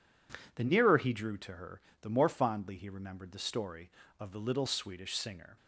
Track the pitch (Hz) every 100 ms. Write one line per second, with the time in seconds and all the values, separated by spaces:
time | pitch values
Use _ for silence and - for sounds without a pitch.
0 | _ _ _ - - - 123 196 240 151
1 | 127 110 110 101 - 87 90 90 _ _
2 | 107 117 160 - 110 107 98 92 98 95
3 | 95 92 92 95 - 123 98 82 87 -
4 | - _ 104 104 110 131 131 - 104 87
5 | 95 - 117 90 - 107